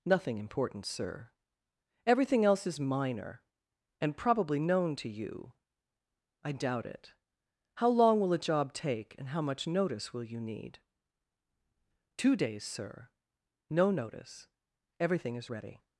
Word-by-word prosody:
"Nothing 175 - +2
important, 105 -1 -4
sir. - - -6 0.8
Everything 245 -1 +5
else 200 -1 +5
is 170 -5 -4
minor, 135 -5 -3 0.6
and 150 -1 -1
probably 205 -12 +2
known 175 0 +2
to 120 - -6
you." 110 0 -10 0.9
"I 150 - -4
doubt 125 -4 -3
it. - - -14 0.6
How 235 - +3
long 230 -3 +7
will 185 -3 +2
a 170 - +4
job 150 -5 0
take, 120 -8 -4
and 135 0 -10
how 160 +2 -2
much 135 0 -3
notice 170 - -1
will 120 -1 -6
you 115 0 -10
need?" 110 -2 -10 1.4
"Two 265 +2 +5
days, 105 - -2
sir. - - -9 0.6
No 180 +5 +5
notice. 120 - -6 0.5
Everything 170 -9 0
is 120 0 -10
ready." 105 -4 -11
150 Hz, 135 wpm, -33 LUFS, 120-185 Hz, 1.4 s, long